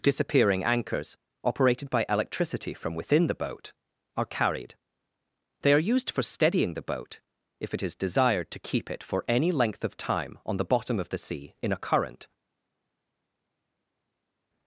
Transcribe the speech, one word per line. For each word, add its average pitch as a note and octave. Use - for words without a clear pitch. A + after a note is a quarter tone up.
Disappearing A2+
anchors, G2+
operated B2+
by A#2
electricity G#2
from E2+
within D3
the G2+
boat, C2+
are -
carried. D#2
They C#3+
are D#3+
used B3
for -
steadying D3+
the D#2+
boat -
if -
it G2+
is F2+
desired G2
to -
keep -
it -
for F#2+
any C3+
length A#2+
of G#2+
time E2
on G2
the F#2
bottom A#2
of F2
the F2+
sea D2
in G2+
a F#2+
current. D#2